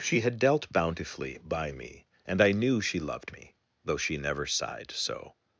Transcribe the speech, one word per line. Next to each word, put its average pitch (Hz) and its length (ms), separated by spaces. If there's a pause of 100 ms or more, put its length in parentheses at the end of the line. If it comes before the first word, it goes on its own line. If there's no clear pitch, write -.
She - 200
had 120 180
dealt 139 320
bountifully 82 720
by 80 300
me, 62 320 (200)
and 95 160
I 101 120
knew 117 280
she 95 180
loved 65 340
me, - 240 (300)
though 78 140
she 80 200
never 71 280
sighed - 460
so. - 440 (240)